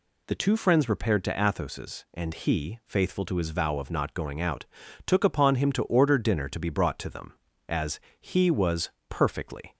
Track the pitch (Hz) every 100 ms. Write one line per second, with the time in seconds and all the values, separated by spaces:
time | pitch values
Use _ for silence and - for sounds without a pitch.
0 | _ _ - 104 - 220 - 160 135 101
1 | 117 104 92 82 104 - 71 - 58 -
2 | - - 82 - - 95 76 113 _ 101
3 | 92 - 95 90 80 80 78 73 67 80
4 | 71 - 73 71 87 67 - - - -
5 | - 185 185 - 139 127 143 131 - 120
6 | 139 139 110 85 69 85 85 76 85 -
7 | 80 - 50 _ _ _ - 82 78 -
8 | _ _ - 185 180 127 90 85 - _
9 | _ - 135 - - - -